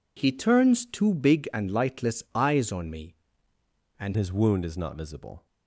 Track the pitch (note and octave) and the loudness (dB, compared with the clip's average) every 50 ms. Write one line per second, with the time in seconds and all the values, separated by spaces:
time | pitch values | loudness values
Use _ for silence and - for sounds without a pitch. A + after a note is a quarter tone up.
0 | _ _ _ - - C3+ C3 - - A3 A#3+ B3 C4 C4 A#3+ A#3+ - _ - - | _ _ _ 0 0 0 0 0 2 4 4 6 6 6 4 2 0 _ -2 0
1 | G#3 G#3+ G3 D3 B2+ C#3 D#3 D#3 C#3 - - A2 G2+ F#2+ F#2+ A2+ C3 C3 - - | 0 0 0 2 4 4 4 4 0 -6 -4 -4 -4 -2 0 0 -2 -2 -4 -2
2 | B2 A#2 A2+ - - _ _ A2 C3 C#3+ D3 C#3+ A#2+ G2+ G2+ F2+ E2+ D#2+ D#2+ D#2 | -4 -4 -4 -4 -14 _ _ 0 2 2 2 2 0 -2 -4 -6 -6 -8 -8 -10
3 | D#2 F2 _ _ _ _ _ _ _ _ _ _ _ _ _ _ _ _ _ _ | -12 -14 _ _ _ _ _ _ _ _ _ _ _ _ _ _ _ _ _ _
4 | G2+ G2+ G2 A2 G2+ F2+ F#2 G2+ A2 A2 G2+ F#2 F2 E2 D#2+ F2+ F2 D2+ C#2 D2+ | -8 -4 -2 -2 -2 -2 0 2 2 4 4 2 0 -4 -6 -6 -6 -6 -6 -10
5 | D#2+ D2 D2+ C2+ - A1 G1+ - _ _ _ _ _ | -10 -10 -10 -14 -14 -16 -18 -18 _ _ _ _ _